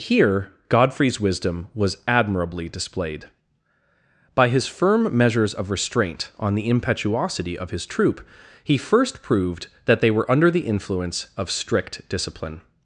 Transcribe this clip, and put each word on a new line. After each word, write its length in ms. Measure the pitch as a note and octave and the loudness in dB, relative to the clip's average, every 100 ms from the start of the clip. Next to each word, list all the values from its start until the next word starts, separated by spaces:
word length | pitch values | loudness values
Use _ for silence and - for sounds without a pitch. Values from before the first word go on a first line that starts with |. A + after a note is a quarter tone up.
Here 500 | - A#3+ A#2+ G2 G2 _ _ | 2 4 4 2 -4 _ _
Godfrey's 520 | A#2 C3+ - C3+ - | 4 4 2 0 2
wisdom 480 | G2+ F2+ F#2+ F2 F2 | -2 0 -4 -4 -8
was 260 | G#2+ G2+ - - | -2 -2 -2 0
admirably 600 | A#2+ G#2 F#2+ E2+ F2 E2+ | 2 2 0 -2 -4 -8
displayed. 640 | F#2 - - E2 D2+ - _ _ _ _ _ _ _ _ _ _ | -8 -8 -6 -6 -8 -14 _ _ _ _ _ _ _ _ _ _
By 160 | - B2 | 2 4
his 160 | B2+ | 2
firm 500 | - - F#3 A3 A3+ | 0 0 2 4 2
measures 380 | A#2+ A#2+ A2+ G#2 | 4 4 4 0
of 160 | - G2 | -2 -4
restraint 600 | F#2+ - B2 F#2+ D#2 - - | -4 -2 0 -2 -4 -14 -4
on 160 | G#2 | 0
the 140 | G2+ A2 | 0 2
impetuosity 840 | A#2+ C3 A2 G#2+ A2+ F3+ - F2 | 0 0 -2 -2 -2 -2 -4 -6
of 140 | F2 F2+ | -6 -8
his 160 | F2 | -8
troop 400 | - - F#3 - - - - - | -6 0 0 0 -14 -20 -20 -16
he 160 | - C#3 | -2 -2
first 420 | - A3 C4 - | 2 2 2 -4
proved 460 | - G#2+ F2+ E2+ - _ | 0 0 0 -6 -14 _
that 140 | - A2+ | 0 2
they 100 | A#2 | 4
were 200 | G#2+ - | 2 2
under 200 | C3 F3 | 2 2
the 120 | E3+ | 2
influence 680 | A#2 G2+ - F#2+ F2 - - - | -2 -4 -2 -4 -4 -8 -10 -8
of 140 | F#2 | -6
strict 580 | - - G#2+ - - _ | -6 -2 -2 -2 -16 _
discipline. 520 | F#2+ - - D#2+ D#2+ _ _ | -6 -6 -10 -12 -12 _ _